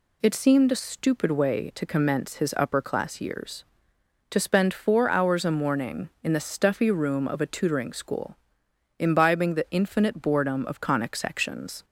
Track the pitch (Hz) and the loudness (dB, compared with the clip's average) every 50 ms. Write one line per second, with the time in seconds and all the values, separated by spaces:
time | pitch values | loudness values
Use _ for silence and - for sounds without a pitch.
0 | _ _ _ _ - 220 - - - 269 269 277 269 254 262 - - - - _ | _ _ _ _ 0 2 2 4 6 6 8 8 6 4 2 -2 -4 -10 -12 _
1 | - 170 160 _ - 160 151 143 143 139 113 - - - _ - 180 - - 151 | 0 0 2 _ 0 0 2 2 2 2 2 0 -4 -6 _ -8 -6 -2 0 2
2 | 147 147 139 131 - - - - 151 143 - - 143 - - 139 - - - 107 | 2 2 2 0 -2 -6 -4 -4 -4 -2 0 -2 0 2 0 -2 -2 0 -2 -2
3 | - - - - - 92 - - - - - - - _ _ _ _ _ _ _ | -2 -4 -8 -10 -8 -8 -8 -10 -10 -12 -14 -16 -18 _ _ _ _ _ _ _
4 | _ _ _ _ _ _ - 202 - - - 196 190 190 - - - - 214 226 | _ _ _ _ _ _ -2 -2 0 4 2 4 4 2 -2 -2 0 2 2 4
5 | 247 - 87 185 185 180 180 175 175 170 156 151 147 143 143 139 131 113 73 - | 2 2 2 2 2 2 0 0 0 -2 0 0 0 0 0 -2 -2 -6 -6 -8
6 | - - _ _ - 160 160 151 - - - - - 196 202 - 233 220 202 165 | -10 -12 _ _ -2 -2 -2 -2 -2 -6 -2 0 2 0 2 2 0 0 2 0
7 | 147 143 139 139 135 131 - 147 151 - - - 196 175 151 135 117 - - - | 0 0 0 -2 -2 -4 -2 -4 -4 -6 -4 -4 -2 -2 0 -2 -4 -6 -10 -12
8 | - - - - - - - _ _ _ _ _ _ _ _ _ _ _ _ _ | -8 -8 -8 -8 -8 -10 -14 _ _ _ _ _ _ _ _ _ _ _ _ _
9 | 165 165 160 160 160 165 170 170 175 170 165 156 - _ - 180 202 - - 220 | 0 2 4 4 4 4 4 2 0 -2 0 -2 -4 _ -2 -2 -2 0 0 0
10 | 208 214 - 156 - 147 147 143 139 135 135 135 131 - - - - - 139 117 | 0 0 -2 -4 -2 0 0 2 0 0 -2 -2 -4 -6 -8 -8 -2 0 0 0
11 | 113 120 - - - - - - - - - 60 69 - - - _ _ | 0 -4 -6 -8 -8 -8 -6 -6 -6 -6 -6 -10 -12 -12 -14 -16 _ _